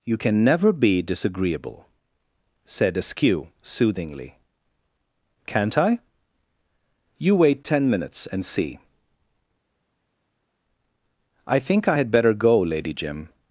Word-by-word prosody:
"You 115 -1 -2
can 110 -1 +1
never 200 +6 +5
be 100 - +2
disagreeable," 90 -1 -5 0.7
said - - -1
Askew, - - 0
soothingly. 75 - -4 1.1
"Can't 105 +5 -2
I? 210 +10 +3 1.2
You 200 +3 +2
wait 145 -6 +3
ten 140 -3 +1
minutes - - -3
and 95 0 -4
see." - - -1 2.7
"I 135 +2 +2
think 190 - 0
I 145 - +3
had 135 -6 -1
better 115 -1 +5
go, 115 +2 +4
Lady 80 -2 -4
Jim." 75 0 -8
110 Hz, 105 wpm, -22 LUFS, 90-140 Hz, 2.7 s, never